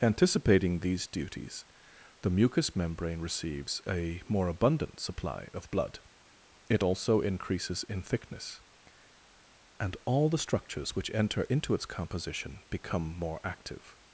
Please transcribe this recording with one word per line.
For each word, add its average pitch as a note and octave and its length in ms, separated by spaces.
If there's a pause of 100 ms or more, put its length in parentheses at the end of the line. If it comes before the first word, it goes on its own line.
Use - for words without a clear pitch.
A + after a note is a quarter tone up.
Anticipating G#2 760
these F#2 260
duties - 600 (560)
the G#2 80
mucous A2+ 460
membrane E2 440
receives D#2+ 680
a F2 400
more G2 200
abundant - 520
supply - 540
of - 180
blood; F2 280 (720)
it G#2+ 140
also G2 380
increases F#2 640
in F#2 180
thickness - 600 (1160)
and F#2+ 160 (100)
all C#3+ 220
the D#3+ 100
structures - 560
which - 180
enter G#2+ 320
into C3 300
its - 120
composition - 840
become E2 480
more D#2+ 260
active. - 540 (160)